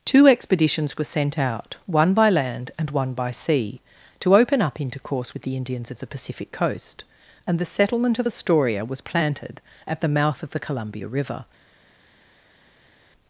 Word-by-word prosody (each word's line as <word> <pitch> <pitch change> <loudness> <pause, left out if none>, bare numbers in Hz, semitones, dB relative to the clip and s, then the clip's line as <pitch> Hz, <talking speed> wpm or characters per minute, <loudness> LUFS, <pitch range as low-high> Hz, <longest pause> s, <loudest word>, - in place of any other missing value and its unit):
Two 280 +1 +8
expeditions 160 - +4
were 155 - -1
sent 145 0 -1
out, 125 -6 -3
one 165 +1 +3
by 220 0 +7
land 130 - -1
and 155 -2 -2
one 135 -2 -2
by 125 0 -3
sea, 125 -3 -1 0.4
to 185 +2 +6
open 245 +4 +5
up 155 -5 -2
intercourse 130 -1 -6
with - - -10
the 130 0 -5
Indians 125 -2 -6
of 125 - -12
the - - -9
Pacific - - -8
coast, - - -4 0.4
and 175 -1 0
the 180 - -2
settlement 235 +6 +2
of 245 -1 0
Astoria 150 - +1
was 135 +3 -6
planted 150 -2 -3 0.3
at 160 +1 -5
the 160 - +1
mouth 150 +2 +1
of 150 - -9
the 155 - -5
Columbia 105 -8 -7
river. 135 +4 -5
150 Hz, 165 wpm, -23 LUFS, 130-175 Hz, 0.4 s, Two